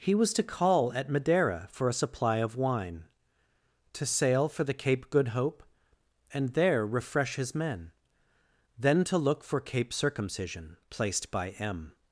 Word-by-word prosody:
He 195 +1 +3
was 220 0 +4
to 225 - +3
call 175 - +3
at 135 +3 -4
Madeira 145 - +2
for 130 - -1
a 125 - +1
supply 120 -2 0
of 115 +1 -2
wine; 110 -11 -2 0.9
to 145 - -6
sail 130 +3 +3
for 160 +1 -3
the 140 - -2
Cape 130 -2 -1
Good 140 -5 +3
Hope 125 +6 -2 0.7
and 135 -2 -2
there 160 - +3
refresh 125 +3 -1
his 130 0 -4
men; 125 - -4 0.9
then 145 +8 +5
to 185 - +1
look 145 -1 +1
for 145 - -2
Cape 120 -3 -3
Circumcision, 95 - -4
placed 100 -6 -2
by 90 +1 -3
M. 90 -7 -7
130 Hz, 160 wpm, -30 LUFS, 110-145 Hz, 0.9 s, then